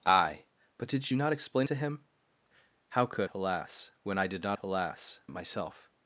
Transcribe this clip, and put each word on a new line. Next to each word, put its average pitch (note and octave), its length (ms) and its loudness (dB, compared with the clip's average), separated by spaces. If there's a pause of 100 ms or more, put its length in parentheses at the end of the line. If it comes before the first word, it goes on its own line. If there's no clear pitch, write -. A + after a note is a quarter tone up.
"Ay, F2 400 6 (320)
but A#2+ 100 -6
did C3+ 240 -2
you C3 60 2
not D3 180 2
explain C#3 340 0
to D3 80 -2
him?" D3 300 -4 (840)
"How B2 160 4
could G2+ 260 -2
alas! F#2 600 -4 (100)
when G2 160 -2
I F#2+ 80 2
did F#2 160 -4
not G2+ 180 -2
alas F#2+ 640 -4
it - 40 -18
myself? - 640 -8 (140)